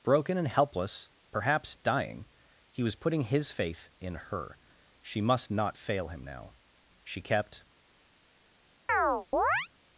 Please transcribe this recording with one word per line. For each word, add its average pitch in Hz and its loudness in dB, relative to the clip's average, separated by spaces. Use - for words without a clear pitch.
Broken 147 4
and 175 0
helpless 107 2
perhaps 131 0
dying, 104 -2
he 123 -4
was 113 2
putting 160 0
his 139 0
faith 85 -4
in 90 -6
her. - -8
She - -4
must 123 2
not 104 0
fail 95 -4
him 78 -10
now. 64 -14
She - -10
kept - -2